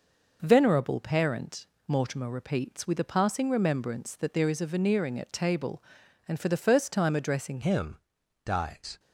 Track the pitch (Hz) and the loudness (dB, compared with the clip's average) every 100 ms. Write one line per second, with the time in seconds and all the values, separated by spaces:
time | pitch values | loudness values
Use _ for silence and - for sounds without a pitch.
0 | _ _ _ _ 160 240 269 147 - 131 | _ _ _ _ 6 8 8 4 2 -4
1 | - 156 160 117 - - - _ - 139 | 0 2 2 -2 -8 -14 -18 _ -2 0
2 | 127 139 120 127 - 135 135 - - 165 | 0 -4 -8 -8 -4 -2 -2 -8 -4 -4
3 | 170 185 202 - 262 254 175 139 117 117 | 0 2 2 0 -2 2 2 0 -4 -6
4 | - - 151 165 156 151 165 180 196 214 | -10 -6 -4 0 0 -2 -4 0 0 0
5 | 151 123 - - 175 175 139 - _ - | -2 -6 -8 -4 -2 -2 -4 -8 _ -20
6 | _ _ - 160 180 170 - 262 - - | _ _ -8 -4 -2 0 4 4 2 0
7 | 165 151 139 139 - 135 139 175 78 - | 2 0 0 -4 -4 -4 0 0 -2 -10
8 | _ _ _ _ - 92 82 82 - - | _ _ _ _ -4 -2 -2 -10 -16 -16
9 | _ | _